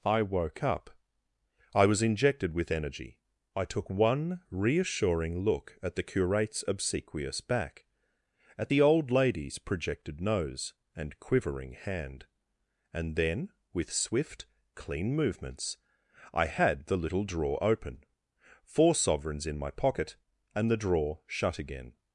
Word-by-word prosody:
I 110 Hz, +1 st, +4 dB
woke 95 Hz, -6 st, -3 dB
up. -, -, 0 dB, 0.9 s
I 100 Hz, -, +9 dB
was 105 Hz, +1 st, +4 dB
injected 110 Hz, -, +3 dB
with 85 Hz, -2 st, -2 dB
energy. 75 Hz, -4 st, -5 dB, 0.3 s
I -, -, 0 dB
took -, -, -5 dB
one 130 Hz, -, +2 dB
reassuring 90 Hz, -, +1 dB
look 100 Hz, +4 st, -1 dB
at -, -, -4 dB
the -, -, -1 dB
curate's 105 Hz, +4 st, 0 dB
obsequious 100 Hz, 0 st, -2 dB
back, -, -, -3 dB, 0.7 s
at -, -, -4 dB
the 140 Hz, +1 st, +5 dB
old 150 Hz, -2 st, +6 dB
lady's 125 Hz, -, +2 dB
projected 80 Hz, 0 st, -5 dB
nose 90 Hz, -11 st, -1 dB, 0.2 s
and 75 Hz, -2 st, -9 dB
quivering 70 Hz, -, -1 dB
hand, 75 Hz, -5 st, -8 dB, 0.7 s
and 80 Hz, -2 st, -5 dB
then 85 Hz, -, +1 dB, 0.2 s
with 85 Hz, -3 st, -3 dB
swift, -, -, -1 dB, 0.3 s
clean 115 Hz, -, -3 dB
movements 65 Hz, -, -2 dB, 0.6 s
I -, -, +4 dB
had 70 Hz, +2 st, +2 dB
the 95 Hz, -, +2 dB
little 90 Hz, +4 st, -1 dB
drawer 85 Hz, -6 st, -2 dB
open, 110 Hz, +1 st, +1 dB, 0.7 s
four 165 Hz, +2 st, +6 dB
sovereigns 75 Hz, -, +1 dB
in 75 Hz, -1 st, -4 dB
my 70 Hz, -1 st, -5 dB
pocket, -, -, -1 dB, 0.4 s
and 110 Hz, +2 st, +1 dB
the 115 Hz, -, +4 dB
drawer 80 Hz, -7 st, 0 dB
shut -, -, -1 dB
again. 60 Hz, -3 st, -10 dB
95 Hz, 135 wpm, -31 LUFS, 75-110 Hz, 0.9 s, I